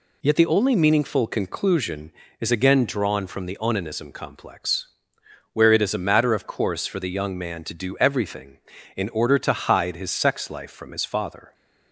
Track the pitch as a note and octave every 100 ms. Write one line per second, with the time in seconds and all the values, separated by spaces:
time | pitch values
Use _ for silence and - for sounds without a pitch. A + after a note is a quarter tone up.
0 | _ _ C#3 D3 E3 E3+ C4 A3+ D#3 D#3
1 | C#3+ C3+ A2+ - F#2+ - G3 E3+ G#2 D2+
2 | D#2 _ - _ G#2+ A#2 C3+ C#3 A2+ G#2
3 | G2+ G#2 F#2+ G2+ F2+ F#2+ A2+ G#2+ E2 D2+
4 | D2+ - D2 C#2+ - - - - - _
5 | _ _ _ - _ A2 A2 A2 G2+ G2+
6 | F#2+ G#2 A#2+ G#2+ - - G#2 E2+ - G2
7 | F2+ F#2+ G2 F2+ F2 E2+ E2 E2+ F#2 F#2
8 | C3+ C#3 G2 C#2 C2+ C2+ _ - - -
9 | G2 A2 A#2+ C3+ - A#2 - G2 F2+ E2+
10 | F2+ - C#3 - - D2 C#2+ - C2+ E2+
11 | - G#2+ G2 - - _ _ _ _